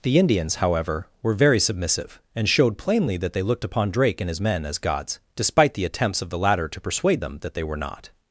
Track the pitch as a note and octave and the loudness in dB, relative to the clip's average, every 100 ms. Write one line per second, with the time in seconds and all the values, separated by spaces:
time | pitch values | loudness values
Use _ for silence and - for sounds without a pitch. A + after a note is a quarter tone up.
0 | B2+ C#3+ F#3 G2+ D#2+ - F#2 E2 E2 D#2 | 4 4 4 2 0 0 2 2 -2 -6
1 | - _ A2+ G#2 C#3+ A2+ - F#2 E2+ - | -8 _ -2 4 4 4 2 -2 -2 -4
2 | - - _ A#2 G#2 - B2 G#2 - A3+ | -6 -18 _ -4 0 4 2 0 -2 0
3 | D3+ F2+ F2+ - F#2+ A#2+ G2+ A#2 G#2 G#2+ | 0 -2 -2 -2 -2 -2 -2 -2 0 2
4 | C3 - F2+ D#2+ G#2 F2+ D2+ D2 F2 C#2+ | 0 0 -6 -2 -2 -2 -4 -4 -2 -2
5 | C#2+ - _ - A2 - D3+ - F2 - | -4 -12 _ -6 0 2 2 2 -4 0
6 | A2+ - F2 F2 G2 G2 D#2+ - G2 - | -2 -2 -6 0 2 2 -2 -6 -6 -2
7 | F#3 D3 D2+ C#2+ F2 - D#2 D2+ C#2+ - | 0 0 -4 -8 -8 -6 -4 -4 -6 -10
8 | - _ _ | -18 _ _